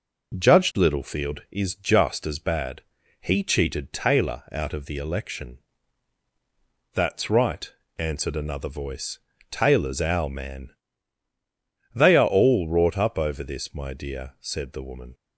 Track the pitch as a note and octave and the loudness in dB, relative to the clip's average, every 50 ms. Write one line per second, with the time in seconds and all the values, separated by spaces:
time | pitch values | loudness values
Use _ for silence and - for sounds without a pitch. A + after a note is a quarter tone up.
0 | _ _ _ _ _ _ - F#2 - A#2+ C#3+ F#3 F3+ - - G2 F2+ D#2 C#2+ C#2+ | _ _ _ _ _ _ -8 2 6 6 6 6 6 2 2 4 4 4 4 0
1 | C2+ - - D#2 C#2+ C#2+ D2 - - _ - G2 G2 F#2 - _ - - G#2 G#2 | -4 -4 -6 -4 -4 -4 -6 -8 -12 _ -4 -4 -4 -4 -4 _ 0 2 4 4
2 | E2 - - - - D#2+ D2 C#2+ _ E2+ E2 D#2 C2+ C2 C2 - _ _ _ _ | 4 2 -2 -6 -6 -6 -6 -4 _ -2 -2 -2 -4 -6 -8 -12 _ _ _ _
3 | _ _ _ _ - - F#3+ G3+ F#3+ - - - E2+ D2+ - D2+ C#2 - - - | _ _ _ _ -2 0 0 0 0 0 2 2 2 2 0 -6 -8 -6 -12 -2
4 | - A#2+ C#3+ C3+ F#2 C#2+ A#1 - - - - D2 D2+ C#2 - D2+ C#2+ - D2+ C2+ | 0 2 2 2 0 0 -4 -8 -12 -10 -6 -6 -4 -4 -6 -8 -6 -6 -8 -6
5 | C#2+ D#2 E2+ G#2 - - - - C2+ A#1+ A#1+ - _ _ _ _ _ _ _ _ | -4 -4 -4 -4 -4 -6 -12 -10 -10 -12 -14 -18 _ _ _ _ _ _ _ _
6 | _ _ _ _ _ _ _ _ _ _ _ _ _ _ _ _ _ _ _ F#2+ | _ _ _ _ _ _ _ _ _ _ _ _ _ _ _ _ _ _ _ -2
7 | F2 D#2+ - - - - G#2 A#2 B2+ G2+ D#2 - - - _ _ _ _ _ - | -2 0 -2 -8 -4 2 2 2 2 2 -2 -6 -12 -16 _ _ _ _ _ -6
8 | E2+ D#2+ D2+ C#2 - D#2 C#2+ D#2 D2 D2 D2 C#2+ C#2+ C#2+ C#2 D2 C#2 C#2 C2 - | -4 -4 -4 -2 -4 -4 -4 -4 -4 -4 -6 -6 -6 -8 -8 -8 -8 -8 -8 -8
9 | - - - _ _ _ _ _ _ _ - - A2+ C#3+ D3 A2 D2+ C2+ C2+ C#2+ | -10 -12 -12 _ _ _ _ _ _ _ -4 0 2 4 4 4 2 -2 -2 -2
10 | E2 D#2+ F2 F2 D2+ C#2+ C2+ C#2 C2+ C2+ C2+ C2+ C2 C2 _ _ _ _ _ _ | 0 0 0 0 -2 -2 -4 -8 -8 -10 -10 -12 -14 -16 _ _ _ _ _ _
11 | _ _ _ _ _ _ _ _ _ _ _ _ _ _ _ _ _ _ _ A2 | _ _ _ _ _ _ _ _ _ _ _ _ _ _ _ _ _ _ _ 4
12 | C#3 F#3 F3 C#3+ A#2+ - G2 F#2+ A2 C3+ B2+ G2+ E2+ D#2 E2 E2+ E2+ E2+ - F#2+ | 6 6 8 6 6 6 6 6 6 6 4 2 0 2 4 4 4 4 4 2
13 | G2+ A2+ _ E2 D#2 D2+ C#2+ C#2 C#2+ C2+ C#2 B1+ - - - - C#2 C2+ C2+ C2 | -2 0 _ -2 -2 -2 -2 -4 -8 -8 -8 -8 -10 -10 -10 -8 -8 -8 -8 -8
14 | C#2+ C#2+ C2+ B1+ C2 B1+ _ _ - - - D#2+ C#2+ C2 - C2 C2 C2 C2 B1 | -8 -8 -8 -8 -10 -12 _ _ -12 -8 -6 -6 -6 -6 -8 -10 -10 -10 -12 -12
15 | B1 B1+ C2 _ _ _ _ | -14 -16 -18 _ _ _ _